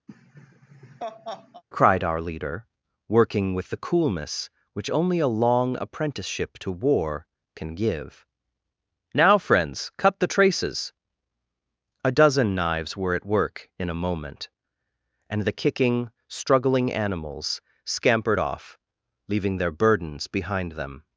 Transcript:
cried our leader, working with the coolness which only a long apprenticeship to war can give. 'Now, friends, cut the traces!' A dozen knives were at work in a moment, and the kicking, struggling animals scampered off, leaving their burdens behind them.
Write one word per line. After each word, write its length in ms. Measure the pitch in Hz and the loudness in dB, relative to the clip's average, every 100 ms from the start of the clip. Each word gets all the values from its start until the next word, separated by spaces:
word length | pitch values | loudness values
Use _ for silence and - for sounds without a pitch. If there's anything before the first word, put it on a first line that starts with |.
| - - _ - - _ _ - - - 220 - 226 196 - - _ | -20 -20 _ -20 -20 _ _ -20 -20 -14 -14 -12 -14 -14 -16 -20 _
cried 320 | - - 92 | 4 4 4
our 160 | 87 80 | 0 -2
leader, 460 | 85 78 73 87 - _ _ _ _ | -4 -6 -8 -8 -14 _ _ _ _
working 460 | 113 113 107 95 | 4 4 2 -2
with 160 | 92 - | -2 -6
the 60 | 107 | -10
coolness 760 | - 170 151 87 73 - - _ _ | -2 0 0 -2 -6 -10 -12 _ _
which 160 | - - | -10 -2
only 280 | 139 180 175 | 0 0 2
a 160 | 143 | 0
long 420 | 110 120 123 127 127 | 2 2 2 2 -2
apprenticeship 800 | - - 156 117 - - 85 - | -8 -4 -6 -4 -10 -6 -6 -6
to 120 | - | -8
war 540 | 90 127 120 78 76 _ _ _ | -2 2 2 0 -4 _ _ _
can 200 | - 80 | -12 -10
give. 500 | 82 110 80 71 - _ _ _ _ _ _ _ _ _ | -2 -2 -2 -8 -18 _ _ _ _ _ _ _ _ _
'Now, 240 | 135 170 208 | 2 4 4
friends, 520 | - 98 76 67 - - | 4 4 4 -6 -12 0
cut 220 | 196 - | 0 2
the 80 | 175 | 0
traces!' 680 | - 196 - 78 62 - _ _ _ _ _ _ _ _ _ _ _ | 4 4 2 -4 -4 -10 _ _ _ _ _ _ _ _ _ _ _
A 60 | 131 | -2
dozen 440 | 131 151 135 110 | 4 4 6 2
knives 420 | 92 85 82 80 - | 2 0 -2 -4 -4
were 180 | 92 | -2
at 120 | 87 98 | -2 0
work 440 | 104 80 - - - | 0 0 -4 -20 -6
in 120 | 90 | -4
a 120 | 85 | -2
moment, 480 | 90 85 73 - - _ _ _ _ _ _ _ _ | -2 -2 -6 -12 -16 _ _ _ _ _ _ _ _
and 120 | 104 | -2
the 160 | 101 - | -2 0
kicking, 520 | 151 - 127 120 120 _ _ | -2 2 0 0 -4 _ _
struggling 640 | - - 135 131 131 127 | -12 0 2 4 2 0
animals 680 | - 104 90 76 71 - - _ _ | 0 -2 -2 -6 -8 -8 -8 _ _
scampered 560 | - - 120 113 113 98 | -10 0 2 2 2 0
off, 400 | 73 71 - - _ _ _ _ - | 0 -4 -12 -20 _ _ _ _ -4
leaving 300 | 104 98 95 | -2 0 0
their 140 | 87 | -2
burdens 560 | 80 110 104 82 73 - | 2 2 2 -2 -10 -6
behind 440 | 98 90 98 87 | -6 -4 -4 -4
them. 320 | 78 69 69 _ | -6 -10 -10 _